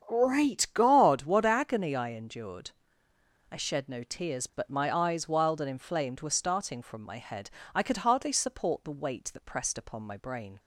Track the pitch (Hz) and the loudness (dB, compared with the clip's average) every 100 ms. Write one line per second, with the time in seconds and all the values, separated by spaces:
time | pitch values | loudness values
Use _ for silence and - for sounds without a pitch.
0 | - 233 254 277 294 208 - - 240 285 | -2 2 4 6 2 2 -2 4 8 10
1 | 185 139 143 208 220 226 294 226 170 135 | 8 6 2 2 4 2 0 -2 0 -2
2 | 120 113 110 117 107 90 - _ _ _ | -4 -8 -10 -10 -10 -12 -14 _ _ _
3 | _ _ _ _ _ - - 147 135 123 | _ _ _ _ _ -8 -4 -4 -4 -10
4 | 120 - 175 127 - - - 139 143 151 | -10 -6 -4 -4 -6 -6 -4 -2 0 2
5 | 170 170 - 156 160 160 139 131 - 170 | 0 0 0 2 2 0 -4 -6 -4 -2
6 | 135 131 151 - 180 185 - 120 - 110 | -2 -6 -4 -2 0 -2 -4 -10 -10 -14
7 | 107 113 - 107 101 - - 180 208 214 | -12 -14 -10 -12 -12 -18 -6 -4 -2 0
8 | 240 254 302 262 247 - 180 147 - 143 | 2 2 0 -2 -2 -2 -2 -2 -6 -6
9 | 143 123 - - - 131 - - - 113 | -6 -6 -10 -16 -10 -6 -4 -6 -8 -10
10 | 107 101 131 123 101 98 | -10 -10 -8 -10 -10 -16